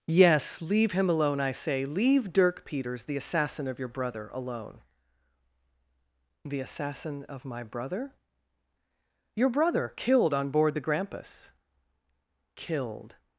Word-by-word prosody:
"Yes, 165 -4 +6
leave 210 +5 +2
him 190 0 +2
alone, 150 -4 +2
I 135 -1 +1
say; 135 0 -2
leave 210 - +2
Dirk 180 -2 +4
Peters, 125 -5 -5
the 145 -1 -4
assassin 145 -1 -1
of 130 -1 -6
your 130 - -4
brother, 120 -4 -6
alone." 125 -4 -8 1.6
"The 140 -1 -5
assassin 145 +2 -6
of 135 -2 -13
my 120 -2 -7
brother!" 135 - -6 1.2
"Your 250 +5 +4
brother, 310 +7 +1
killed 245 - +3
on 140 0 0
board 155 +2 +3
the 155 - -2
Grampus" 155 +7 -4 1.0
"Killed! - - -6
150 Hz, 125 wpm, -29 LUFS, 130-185 Hz, 1.6 s, Yes